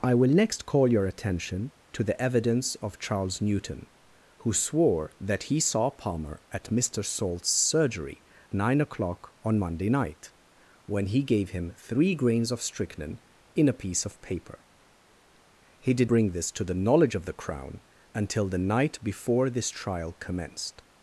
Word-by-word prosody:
I 125 Hz, -1 st, +5 dB
will 130 Hz, +2 st, +6 dB
next 215 Hz, +8 st, +4 dB
call 135 Hz, -4 st, +4 dB
your 105 Hz, -4 st, +4 dB
attention 95 Hz, -, -4 dB, 0.2 s
to -, -, -1 dB
the -, -, -2 dB
evidence 125 Hz, 0 st, +2 dB
of 105 Hz, -2 st, -7 dB
Charles 95 Hz, -3 st, -3 dB
Newton, 105 Hz, -2 st, -3 dB, 0.5 s
who -, -, -1 dB
swore 150 Hz, -, +3 dB
that 100 Hz, 0 st, -2 dB
he 145 Hz, +2 st, 0 dB
saw 145 Hz, -6 st, +3 dB
Palmer 80 Hz, -, -7 dB
at -, -, -9 dB
Mister 115 Hz, -1 st, +1 dB
Salt's 95 Hz, -3 st, -1 dB
surgery 125 Hz, -, +3 dB, 0.3 s
nine 120 Hz, +9 st, +3 dB
o'clock 90 Hz, -10 st, -4 dB
on 110 Hz, -1 st, +2 dB
Monday 90 Hz, +1 st, -3 dB
night, 130 Hz, +1 st, -1 dB, 0.5 s
when 100 Hz, -1 st, -2 dB
he 125 Hz, +8 st, +2 dB
gave 105 Hz, -9 st, +1 dB
him 90 Hz, 0 st, -7 dB
three 155 Hz, +11 st, +2 dB
grains 115 Hz, -4 st, +2 dB
of 120 Hz, -1 st, -3 dB
strychnine -, -, -6 dB, 0.3 s
in 155 Hz, -3 st, +6 dB
a 130 Hz, -, -1 dB
piece 90 Hz, -2 st, 0 dB
of -, -, -11 dB
paper. -, -, -9 dB, 1.1 s
He 130 Hz, -, +2 dB
did 125 Hz, -1 st, +2 dB
bring 115 Hz, -5 st, +4 dB
this 85 Hz, -2 st, -2 dB
to -, -, -4 dB
the 90 Hz, 0 st, -3 dB
knowledge 120 Hz, -, +5 dB
of -, -, -5 dB
the -, -, -9 dB
Crown -, -, -9 dB, 0.3 s
until 105 Hz, -1 st, -1 dB
the 95 Hz, -1 st, -1 dB
night 125 Hz, +10 st, +2 dB
before 120 Hz, +5 st, +1 dB
this 120 Hz, -2 st, -1 dB
trial 85 Hz, -4 st, -6 dB
commenced. 90 Hz, -4 st, -7 dB
110 Hz, 165 wpm, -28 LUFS, 95-130 Hz, 1.1 s, will